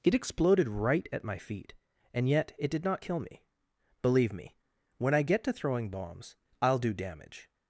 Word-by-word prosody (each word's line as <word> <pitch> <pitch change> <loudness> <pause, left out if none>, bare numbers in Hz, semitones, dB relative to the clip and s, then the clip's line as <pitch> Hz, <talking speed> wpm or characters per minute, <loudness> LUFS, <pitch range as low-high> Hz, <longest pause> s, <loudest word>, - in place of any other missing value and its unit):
It - - +5
exploded 185 -6 +4
right 115 - +1
at - - -5
my 105 -3 -5
feet, 100 +1 -11 0.4
and 120 +1 +1
yet 150 +3 +2
it 145 0 -2
did 160 -1 -2
not 190 0 -1
kill 175 -2 -4
me. - - -14 0.6
Believe 125 -3 +4
me, 90 - -13 0.4
when 130 +4 +1
I 150 - +6
get 195 +9 +2
to 260 - +1
throwing 125 - -3
bombs, 95 -4 -11 0.3
I'll 130 +1 +5
do 120 -3 -1
damage. 90 -6 -11
125 Hz, 185 wpm, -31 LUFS, 105-160 Hz, 0.6 s, I